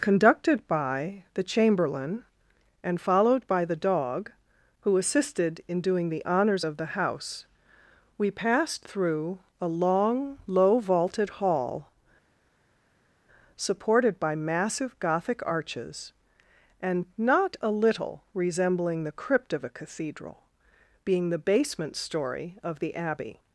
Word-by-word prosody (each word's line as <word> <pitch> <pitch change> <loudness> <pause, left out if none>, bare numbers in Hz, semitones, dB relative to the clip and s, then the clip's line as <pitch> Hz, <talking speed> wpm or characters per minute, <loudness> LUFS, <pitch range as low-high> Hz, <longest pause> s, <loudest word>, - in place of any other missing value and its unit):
Conducted 225 - +5
by 155 +4 -2
the 190 - 0
chamberlain, 185 - +2 0.6
and 175 -1 -2
followed 200 +8 +4
by 185 -2 +2
the 170 0 -2
dog, 175 - -1 0.5
who 205 -4 +3
assisted 185 - +1
in 175 +1 -3
doing 180 -2 +1
the 160 -1 -5
honors 190 +1 +3
of 155 -2 -3
the 160 0 -6
house, - - -3 0.7
we 205 -1 +1
passed 235 - 0
through 175 -2 -2 0.2
a 180 - -3
long 205 +11 +1
low 190 +4 +5
vaulted 190 +1 +1
hall, 170 - -2 1.6
supported 220 +1 +2
by 155 -2 -1
massive 185 - -2
Gothic 170 +7 -1
arches, 160 -7 -5 0.7
and 180 -1 -1
not 295 +12 +3
a 220 - +1
little 220 +1 +1
resembling 180 -2 0
the 150 - -6
crypt 255 - 0
of 150 - -3
a - - -7
cathedral, 155 -1 -11 0.6
being 180 -2 +1
the 170 - 0
basement 210 - 0
story 175 +4 -5
of 165 -3 -6
the 160 - -4
Abbey. 165 -2 -5
185 Hz, 120 wpm, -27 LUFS, 165-215 Hz, 1.6 s, Conducted